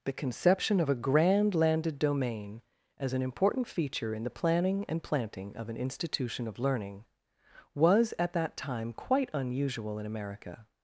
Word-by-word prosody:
The 135 - -3
conception 180 - +2
of 160 -4 +1
a 140 - +4
grand 175 - +4
landed 160 -2 +2
domain 120 -7 -1 0.3
as 135 -2 -3
an 130 - +1
important 200 - +1
feature 135 -9 -3
in 110 - -6
the 125 - -4
planning 180 +4 +1
and 160 0 -2
planting 105 -8 -4
of 115 0 -8
an 115 - -6
institution 130 -2 -3
of 110 - -8
learning, 110 -6 -2 0.7
was 195 +9 +6
at 175 0 -1
that 165 -3 -2
time 115 -4 -5
quite 260 - 0
unusual 125 -5 -2
in 105 - -6
America. 105 -1 -8
135 Hz, 160 wpm, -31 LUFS, 115-165 Hz, 0.7 s, was